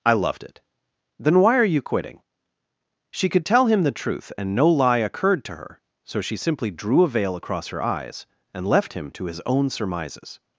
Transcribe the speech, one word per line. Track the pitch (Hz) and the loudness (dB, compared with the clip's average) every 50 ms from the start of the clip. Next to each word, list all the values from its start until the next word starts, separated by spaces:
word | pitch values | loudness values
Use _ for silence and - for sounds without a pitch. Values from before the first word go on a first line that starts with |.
| _ | _
"I | 117 117 | 4 4
loved | 107 92 76 67 - - | 4 2 -2 -4 -6 -12
it." | - _ - _ _ _ _ _ _ _ _ _ _ _ - | -18 _ -20 _ _ _ _ _ _ _ _ _ _ _ -2
"Then | 117 151 170 185 | 0 4 4 6
why | 185 220 254 | 6 6 4
are | 254 226 | 2 2
you | 202 160 143 | 2 0 -2
quitting?" | - - - 95 - - - - _ _ _ _ _ _ _ _ _ _ _ _ _ _ _ _ _ _ | -2 -2 -4 -4 -4 -6 -14 -18 _ _ _ _ _ _ _ _ _ _ _ _ _ _ _ _ _ _
She | - - - 180 | -6 -4 -4 0
could | - 180 160 | 0 0 2
tell | - 208 254 262 | 4 2 4 4
him | 226 220 202 170 | 4 4 4 2
the | 143 | 2
truth | 117 - - 123 82 - - - - | 0 -2 -4 -4 -4 -4 -8 -12 -10
and | - 98 98 98 | -6 -4 -2 2
no | 113 143 | 4 4
lie | 170 170 143 131 127 123 | 4 4 4 4 2 2
occurred | 120 110 101 - - - 196 196 143 - | 2 0 -2 -4 -2 0 0 0 0 -2
to | - 85 | -10 -12
her, | 78 - - - _ _ _ _ _ _ | -12 -14 -16 -18 _ _ _ _ _ _
so | - - 107 | -6 -6 -6
she | 95 - 113 | -4 -4 -6
simply | 98 - 165 156 - 123 107 | -4 -2 -2 -2 -2 -4 -6
drew | 85 80 - 104 123 160 185 | -6 -6 -2 2 4 4 4
a | |
veil | 151 117 113 101 95 92 | 4 2 0 -2 0 -4
across | 87 - - 98 85 - | -6 -6 -6 -6 -6 -6
her | - - 76 | -6 -6 -4
eyes | 73 120 87 78 67 60 - - - _ _ _ _ _ - | -2 -2 -4 -4 -6 -10 -14 -16 -20 _ _ _ _ _ -10
and | 95 90 | -6 -2
left | 98 127 190 - - - | 2 0 0 0 -2 -10
him | 90 76 71 | -10 -10 -10
to | - - 92 | -10 -8 -8
his | 85 82 85 - | -8 -8 -8 -4
own | - 127 139 139 135 | -2 0 0 0 -2
surmises. | - - 110 95 90 87 80 73 - - - - - _ _ _ _ | -2 -4 -4 -4 -4 -4 -6 -8 -12 -16 -18 -20 -20 _ _ _ _